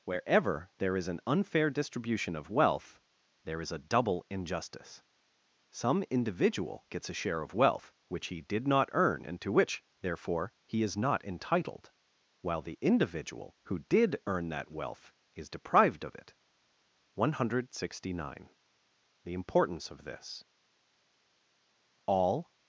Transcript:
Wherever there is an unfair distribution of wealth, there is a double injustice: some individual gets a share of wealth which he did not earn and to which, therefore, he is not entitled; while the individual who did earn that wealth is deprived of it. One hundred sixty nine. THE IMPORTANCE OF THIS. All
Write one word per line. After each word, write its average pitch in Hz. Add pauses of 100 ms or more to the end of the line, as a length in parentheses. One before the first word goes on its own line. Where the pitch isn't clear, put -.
Wherever 92
there 95
is 87
an 87
unfair 156
distribution 117
of 76
wealth, 107 (440)
there 80
is 82
a 82
double 95
injustice: 87 (680)
some 156
individual 110
gets -
a 90
share 82
of 73
wealth 117 (160)
which 87
he 85
did 107
not 139
earn 110
and -
to 190
which, - (160)
therefore, 87 (120)
he 110
is 98
not 120
entitled; - (480)
while 82
the 80
individual 92
who 90
did 208
earn 90
that 76
wealth 71 (240)
is 76
deprived 120
of 65
it. - (800)
One 127
hundred 123
sixty -
nine. 78 (800)
THE 87
IMPORTANCE 90
OF 73
THIS. - (1600)
All 98 (140)